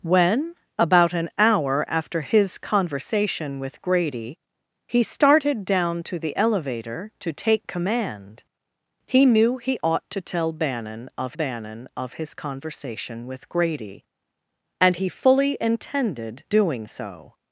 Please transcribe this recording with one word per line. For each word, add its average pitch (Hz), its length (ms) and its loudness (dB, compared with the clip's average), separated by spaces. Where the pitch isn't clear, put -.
When, 185 540 2
about 175 360 4
an 170 240 -2
hour 156 500 2
after 160 340 -4
his 202 360 2
conversation 170 1000 -2
with 135 220 -8
Grady, 156 560 -2
he 240 160 2
started 285 600 4
down 175 400 0
to 170 160 -6
the 151 160 -4
elevator 151 840 -2
to 170 120 -4
take 220 360 0
command, 165 760 -4
he 262 140 6
knew 233 320 4
he 262 260 -4
ought 160 260 -2
to 196 120 -6
tell 165 320 -2
Bannon 120 640 -4
of 131 180 -6
Bannon 117 640 -6
of 123 180 -6
his - 220 -8
conversation 131 920 -8
with 127 240 -12
Grady, 139 540 -4
and 180 180 6
he 185 120 -2
fully 269 500 2
intended 202 880 -2
doing 160 380 2
so. 90 520 -12